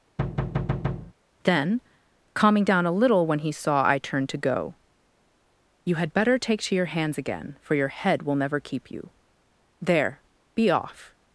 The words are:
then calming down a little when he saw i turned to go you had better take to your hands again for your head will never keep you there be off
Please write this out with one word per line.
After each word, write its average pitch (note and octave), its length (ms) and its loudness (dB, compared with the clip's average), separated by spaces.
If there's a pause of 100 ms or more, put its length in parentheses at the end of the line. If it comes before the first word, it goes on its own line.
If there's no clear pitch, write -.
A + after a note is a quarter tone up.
(1400)
then F3+ 380 0 (520)
calming G#3+ 300 4
down F#3 220 4
a E3+ 60 2
little G3 340 4
when D3+ 140 0
he D#3 120 -4
saw C#3+ 340 0
i C#3 120 4
turned C3+ 320 -4
to D3 80 -6
go B2 380 -4 (1080)
you F3 120 0
had E3 180 -4
better A#3 240 4
take A3+ 260 -2
to G3 120 -2
your F3+ 100 2
hands D#3 320 -2
again B2 420 -8
for - 140 -2
your C#3 140 0
head D#3 360 -2
will C#3+ 140 -2
never C#3 240 0
keep - 300 -10
you - 200 -14 (680)
there D3+ 420 0 (320)
be A3+ 160 2
off - 440 -4 (200)